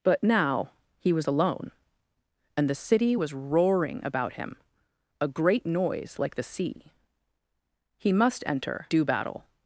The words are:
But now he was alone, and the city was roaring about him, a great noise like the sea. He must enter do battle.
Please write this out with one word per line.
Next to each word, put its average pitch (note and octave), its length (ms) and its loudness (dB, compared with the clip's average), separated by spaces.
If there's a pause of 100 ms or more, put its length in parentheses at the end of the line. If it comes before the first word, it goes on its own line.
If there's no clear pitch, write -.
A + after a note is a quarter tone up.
But - 200 2
now D#3 480 2 (280)
he F3+ 120 2
was D#3+ 160 0
alone, D3+ 440 0 (840)
and D3 140 2
the C#3+ 60 0
city A#3 400 2
was D#3 200 -2
roaring E3 720 0
about B2+ 300 -4
him, - 240 -12 (640)
a D3 60 0
great E3+ 380 2
noise E3 540 -2
like C#3 160 -4
the - 80 -4
sea. - 480 -8 (1040)
He G3+ 140 0
must A3+ 340 2
enter - 440 -6
do D#3+ 160 4
battle. A#2 400 -4 (200)